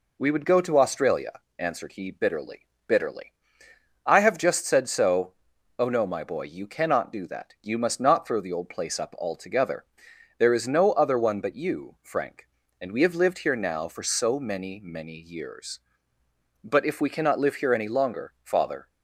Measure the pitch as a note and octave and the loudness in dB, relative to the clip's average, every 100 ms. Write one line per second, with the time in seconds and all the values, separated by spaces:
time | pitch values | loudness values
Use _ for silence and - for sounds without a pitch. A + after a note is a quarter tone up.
0 | _ _ C3+ D3+ D3 F#3 F3 D3 C3 - | _ _ 0 0 4 4 6 4 4 4
1 | C3 E2 A#1+ - _ - F2 D#2+ D#2 - | 2 2 -4 -14 _ -6 -6 -6 -14 -10
2 | F#2+ F2+ G#2 D#2+ C2+ - _ _ - A2 | -12 -2 0 0 -8 -16 _ _ 2 2
3 | D2+ - - _ _ _ - - _ _ | 2 -8 -16 _ _ _ -20 -20 _ _
4 | - F3 G#3+ E3+ E3+ E3 - E3+ - - | 4 6 6 4 0 0 2 2 2 2
5 | G2+ F2+ F2+ _ _ _ _ - B2 A#2+ | 2 2 -2 _ _ _ _ -4 0 0
6 | G2 E2+ D2+ D#2+ C#2+ E2+ G2+ - D#3+ C3 | -2 -4 -6 -8 -8 -12 -12 -4 2 2
7 | - G#2+ F2 A#1+ - _ G#2+ A2+ A#2 - | 0 -10 -10 -12 -14 _ -6 -2 -2 2
8 | C3 D#3+ - A2+ F2+ F2 F2+ - D#2+ - | 4 4 2 -4 -2 -6 -6 -6 -6 -6
9 | D#2+ - E2+ E2 F#2 G#2+ B2+ - _ _ | -8 -8 -8 -8 -4 -2 0 -4 _ _
10 | - - _ _ A#2+ A#2+ A#2 D3+ G3+ - | -20 -20 _ _ 4 4 2 2 4 4
11 | C#3+ B2+ A2+ G#2 G2+ - F3+ D2+ C2+ _ | 2 2 2 0 -4 -4 -6 -6 -8 _
12 | - F#2 C#2+ - _ _ _ _ F#2 A2+ | -6 -6 -6 -14 _ _ _ _ -8 2
13 | F3+ E3 F3+ F3+ D#3+ B2 F#2 D#2+ E2 - | 2 4 0 2 -2 0 -2 -4 -6 -8
14 | - - A#2 C#3 B2 G2 F#2+ F#2+ F#2+ E2 | -4 0 0 -2 -4 -6 -8 -12 -12 -12
15 | D#2+ D#2+ E2 E2+ C2 - - - _ _ | -12 -14 -12 -10 -10 -12 -14 -16 _ _
16 | _ _ _ _ _ _ - C#3+ D3 - | _ _ _ _ _ _ 0 0 2 -2
17 | C#3+ - D#3 A#2 C#3+ - C3+ A#2+ G#2+ B2 | -2 0 0 2 0 0 0 0 0 -2
18 | C3+ E2+ C#2+ _ - F2 C#2 C#2 - _ | -2 -4 -12 _ -2 0 0 -4 -14 _